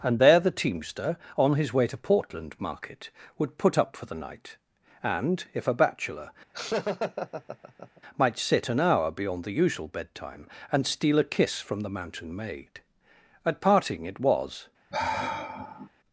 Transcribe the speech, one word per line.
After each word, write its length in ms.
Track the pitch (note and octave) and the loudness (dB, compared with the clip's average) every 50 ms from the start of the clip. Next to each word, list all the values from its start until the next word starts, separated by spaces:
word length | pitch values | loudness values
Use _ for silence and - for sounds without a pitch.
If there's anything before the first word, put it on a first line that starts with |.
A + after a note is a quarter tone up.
| - | 2
And 160 | C3 A#2+ A2+ | 2 4 8
there 220 | C3 C#3+ E3 F3 | 10 10 10 8
the 100 | E3+ F#3 | 6 2
teamster, 680 | - - - B2 F#2 E2 D2+ - - F2+ F#2+ C#3+ E3+ - - - - | -2 0 -2 -2 -2 -4 -8 -10 -8 -4 -4 -4 -4 -6 -12 -8 0
on 180 | - C3 C#3+ D3 | 2 4 4 4
his 200 | C#3+ D#3 B2+ B2 | 2 0 0 2
way 120 | C3+ B2 A2 | 2 2 2
to 100 | - G#2+ | -2 -10
Portland 580 | - - G2+ G2+ - _ - E2 D#2+ D2+ - _ | 0 2 2 2 2 _ -10 -10 -10 -10 -10 _
market, 520 | F#2+ E2 D2+ - - - - _ - - _ - - - _ | -8 -8 -6 -8 -12 -16 -14 _ -18 -20 _ -20 -20 -20 _
would 200 | - D#3 C3+ _ | -4 -4 -4 _
put 200 | - - F#3+ - | 2 2 4 4
up 200 | D#3 - - - | 4 2 0 -2
for 80 | - - | -16 -12
the 100 | - E2+ | -10 -10
night; 400 | D#2+ C#2+ C2 C#2+ - _ - - _ _ _ _ _ _ _ _ _ - | -10 -10 -12 -14 -16 _ -20 -20 _ _ _ _ _ _ _ _ _ -4
and, 400 | A#2 F#2 E2+ G#2 D#3+ F#3 F3 - - _ | -2 -2 0 0 0 -2 -2 -4 -6 _
if 140 | A#2+ - | -2 -2
a 60 | C3+ A#2+ | -2 4
bachelor, 580 | A#2+ D#3 - - - - - E2 D2+ D2 - _ - - _ _ - - - A3 G#3 - - F#3 - A3+ - _ - F3+ - - D3+ _ - - _ - - _ - B2 - _ - - - - | 4 2 2 2 -6 -8 -8 -8 -10 -12 -16 _ -20 -20 _ _ -10 -6 -4 -4 -4 -4 -4 -4 -4 -6 -6 _ -8 -8 -8 -10 -14 _ -14 -18 _ -18 -20 _ -20 -20 -20 _ -20 -20 -14 0
might 220 | - C#3 B2 A2 - | 0 0 0 2 -4
sit 320 | - - D#3 A#2 - - | 0 2 2 2 2 0
an 100 | A#2+ B2+ | 0 2
hour 300 | E3+ F3+ D3 G2 D#2+ D#2 | 4 4 4 4 2 0
beyond 340 | E2 - G2+ G2 F2+ F2+ E2+ | -2 -4 -4 -4 -4 -4 -6
the 80 | G#2+ | -4
usual 360 | G2+ C3+ F3+ E3 - - D#2+ D2+ | 0 2 2 2 2 -2 -8 -8
bedtime, 600 | - F2 E2 - _ - E2 C#2+ B1+ - - - - - - - | -8 -10 -10 -10 _ -14 -12 -12 -14 -16 -20 -20 -20 -20 -6 -2
and 140 | - C#3 C3 | 0 0 0
steal 320 | - - _ - D3+ D3 D3+ | -2 -4 _ 0 2 4 4
a 60 | D3 | 2
kiss 360 | D3 - - D#3+ - - - | 2 2 0 2 2 0 -10
from 200 | - - G#2+ G#2 | -6 -6 -6 -6
the 100 | G#2 G2 | -4 -6
mountain 460 | G2 F#2+ F2 D#2+ - - F2+ D#2+ E2+ | -6 -8 -8 -10 -12 -12 -12 -10 -8
maid, 440 | G2 A2 G#2 D#2+ C#2 C2+ _ _ - _ _ _ _ _ _ _ _ _ _ _ _ _ | -8 -8 -8 -10 -10 -14 _ _ -20 _ _ _ _ _ _ _ _ _ _ _ _ _
at 160 | E3 D#3 - | -4 -4 2
parting. 460 | - F#3+ G#3 F#3 - - G2+ D#2+ E2 | 4 6 6 6 4 0 -8 -6 -6
It 140 | F2+ G#2 - | -10 -8 0
was 480 | B2 C3+ G#2+ C2+ C2+ C#2 - - - _ _ _ _ _ - - - - - - - - - - - - - - - - - - - - _ _ _ _ | 2 2 2 2 0 -6 -10 -14 -16 _ _ _ _ _ -6 -4 -4 -2 -4 -4 -4 -6 -6 -8 -10 -12 -12 -14 -14 -16 -16 -18 -20 -20 _ _ _ _